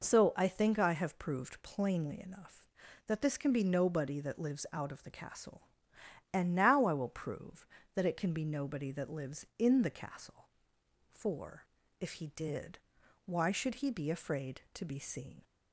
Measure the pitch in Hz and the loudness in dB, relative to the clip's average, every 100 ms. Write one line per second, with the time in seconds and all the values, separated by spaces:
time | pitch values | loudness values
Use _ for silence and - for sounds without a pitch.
0 | - 226 196 - 185 - 214 214 180 156 | 6 6 6 4 0 2 2 4 2 2
1 | 165 - - 131 127 - - - 202 180 | -2 -4 -4 -4 -4 -12 -10 -2 0 0
2 | 147 - 185 196 - - _ _ - - | -2 -6 -12 -16 -18 -20 _ _ -20 -18
3 | - 214 285 - 285 240 190 180 180 170 | -4 0 0 2 2 4 4 4 4 2
4 | 139 143 143 - 156 143 - 147 143 147 | 0 -2 -4 -4 -6 -6 -6 -6 -6 -8
5 | - - - - - - _ _ _ - | -14 -14 -14 -12 -14 -16 _ _ _ -20
6 | - - _ 190 180 175 208 285 214 147 | -20 -20 _ 0 2 6 6 8 6 2
7 | 120 - - 101 - - - - _ - | -2 -4 -8 -8 -10 -18 -20 -20 _ 0
8 | 180 160 185 160 156 151 143 143 139 135 | 0 0 -2 -2 -2 -2 -4 -4 -4 -6
9 | 135 156 139 151 - - 233 262 180 - | -6 -6 -8 -10 -16 2 6 6 4 -2
10 | - - - - - _ _ _ _ _ | -12 -12 -18 -20 -20 _ _ _ _ _
11 | _ - 214 151 - - - _ _ _ | _ -6 -4 -4 -8 -14 -20 _ _ _
12 | 180 - 156 - 156 135 - - _ _ | -10 -8 -12 -8 -6 -6 -8 -18 _ _
13 | _ _ - 175 165 196 262 233 277 208 | _ _ -4 0 0 0 -4 -2 -4 -2
14 | 147 160 - 143 131 127 _ - 170 139 | -2 -4 -2 -4 -4 -10 _ -12 -8 -8
15 | - 135 131 - _ _ _ | -8 -10 -12 -16 _ _ _